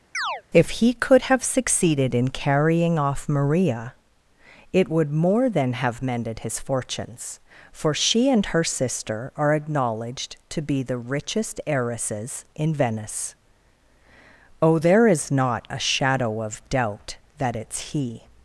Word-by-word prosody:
If 165 -2 +7
he 235 +2 +2
could 255 +1 +5
have 260 -2 +3
succeeded 155 - +2
in 120 +1 +1
carrying 160 +5 +2
off 140 -2 -2
Maria 140 -4 0 0.8
it 185 0 +3
would 160 -2 +1
more 190 - +3
than 135 - 0
have 125 -1 -3
mended 115 -4 -5
his 115 +1 -5
fortunes, 130 -3 -6 0.3
for 155 -2 -1
she 230 - +4
and 220 -7 +3
her 165 0 +1
sister 125 -4 -3
are 150 0 +2
acknowledged 130 -6 -3
to 170 - -5
be 140 -2 -2
the 130 0 -5
richest 145 - -4
heiresses 120 -3 -3
in 155 +1 -1
Venice. 110 -7 -3 1.3
Oh, 160 0 +6
there 195 +8 +6
is 165 -8 +2
not 130 -5 0
a 135 - -7
shadow 130 -6 +1
of 110 +2 -8
doubt 120 -5 -3 0.2
that 125 -5 -3
it's 110 - -8
he. 130 -7 -5
140 Hz, 135 wpm, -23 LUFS, 120-165 Hz, 1.3 s, If